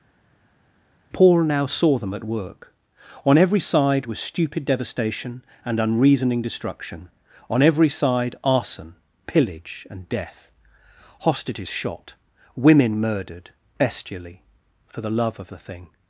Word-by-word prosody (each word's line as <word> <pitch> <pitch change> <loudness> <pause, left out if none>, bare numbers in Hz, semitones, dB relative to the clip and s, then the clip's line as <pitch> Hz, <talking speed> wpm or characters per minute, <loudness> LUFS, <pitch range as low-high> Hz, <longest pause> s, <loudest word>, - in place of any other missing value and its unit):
Paul 175 -3 +6
now 145 -2 0
saw 145 0 +2
them 100 -4 -7
at 105 - -9
work. 110 -4 -8 0.5
On 140 +2 +7
every 190 +4 +4
side 140 -4 +1
was 115 -3 -8
stupid 165 -2 -3
devastation 125 -2 -4 0.2
and 115 -2 -3
unreasoning 120 +2 +3
destruction, 115 -5 -8 0.4
on 125 +4 +2
every 160 0 +5
side 125 -4 -1
arson, 125 -10 -1 0.3
pillage 80 +1 -2
and 95 -3 -14
death, - - -8 0.7
hostages - - -3
shot, - - -7 0.4
women 130 -6 +5
murdered, 95 -6 -5 0.3
bestially, 90 -2 -4 0.5
for - - -11
the 110 -1 -6
love 115 -1 -2
of 95 - -13
the - - -15
thing. 90 -2 -15
120 Hz, 125 wpm, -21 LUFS, 105-140 Hz, 0.7 s, On